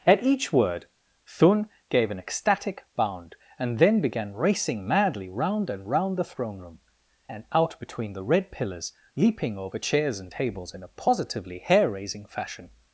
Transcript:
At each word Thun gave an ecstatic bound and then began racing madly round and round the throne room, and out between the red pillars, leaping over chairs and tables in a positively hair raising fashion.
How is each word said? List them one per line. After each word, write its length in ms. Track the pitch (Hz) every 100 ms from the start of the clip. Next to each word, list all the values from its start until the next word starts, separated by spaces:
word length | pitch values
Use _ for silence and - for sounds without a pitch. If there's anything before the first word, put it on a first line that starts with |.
At 200 | - 208
each 280 | 254 269 -
word 360 | 143 98 87 - _ _ _ -
Thun 420 | - 165 214 214 _ _
gave 180 | - 107
an 80 | 95
ecstatic 680 | - - - 196 - 185 _
bound 400 | - 107 92 82 - _ -
and 180 | 123 117
then 240 | 180 220
began 320 | 139 120 104
racing 540 | 101 165 208 - 113 95
madly 420 | 175 202 110 92
round 400 | 98 165 214 190
and 180 | 101 98
round 300 | 143 190 180
the 60 |
throne 340 | 175 - 117 98
room, 220 | 87 78 _ _ _ _ -
and 200 | 107 -
out 260 | 160 165 -
between 320 | - - 110
the 120 | 95
red 280 | 95 175 190
pillars, 400 | - 110 87 - _ _ -
leaping 420 | 220 220 139 98
over 200 | 95 107
chairs 420 | - 147 151 101
and 100 | 95
tables 460 | - 131 98 90
in 80 | 95
a 60 | 90
positively 720 | - - 226 135 113 92 90
hair 280 | - 190 160
raising 380 | 98 101 104 104
fashion. 460 | - 101 - - _ _